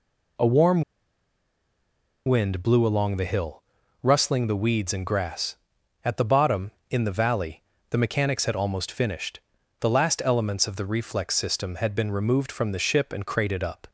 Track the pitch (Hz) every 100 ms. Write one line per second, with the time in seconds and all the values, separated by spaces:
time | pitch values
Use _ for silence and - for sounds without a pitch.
0 | _ _ _ - 117 131 170 180 151 _
1 | _ _ _ _ _ _ _ _ _ _
2 | _ _ 131 123 101 92 113 120 113 104
3 | 104 95 90 104 80 - _ _ _ _
4 | 120 143 - 131 117 104 113 113 95 95
5 | 92 101 87 - - - _ _ _ _
6 | 120 - 113 135 147 101 95 _ _ 127
7 | 110 95 117 113 82 - _ _ _ 120
8 | 117 - 139 131 - 98 101 95 - -
9 | 120 82 - - _ _ _ _ 117 123
10 | 160 - 131 120 107 98 - 98 98 113
11 | - 101 87 - 95 - 92 90 113 101
12 | 107 101 107 135 135 - 110 92 - 147
13 | - 98 - - 104 95 87 - -